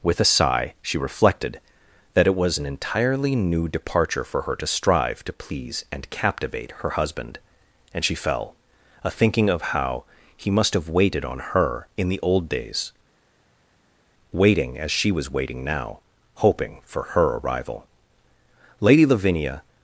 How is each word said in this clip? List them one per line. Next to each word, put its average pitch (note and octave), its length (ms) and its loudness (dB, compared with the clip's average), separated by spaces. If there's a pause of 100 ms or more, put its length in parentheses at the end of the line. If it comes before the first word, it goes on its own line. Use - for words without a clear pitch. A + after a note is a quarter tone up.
With E2+ 160 0
a G#2+ 60 4
sigh, B1 560 2
she - 160 -6
reflected C#2 640 2 (540)
that F2+ 140 6
it F#2+ 80 2
was F2+ 220 0
an C#2+ 80 -4
entirely C3 720 -2
new E2+ 320 2
departure - 560 -4
for C#2 180 -4
her C#2 160 -6
to - 100 -8
strive C#2+ 560 0
to - 100 -10
please - 580 -10
and - 180 -10
captivate - 720 -4
her D#2 120 -4
husband, D2+ 480 -4 (540)
and F2 100 -4
she - 120 -2
fell B1+ 400 -4 (480)
a - 80 -2
thinking A2 380 2
of F2 120 0
how C2 420 -4 (320)
he - 160 -4
must G#2+ 240 2
have E2 120 0
waited D#2+ 380 2
on C2 140 -8
her C2 480 -2 (100)
in F#2 120 0
the F#2 100 -2
old F2+ 280 2
days, A1+ 440 -6 (1400)
waiting E2+ 480 4
as D#2 100 -6
she - 220 0
was C#2 200 -4
waiting C2 320 -4
now, C2 360 -6 (360)
hoping - 480 0
for - 200 -8
her C#2+ 340 2
arrival. B1 480 -6 (920)
Lady D3 260 8
Lavinia F2+ 580 0 (200)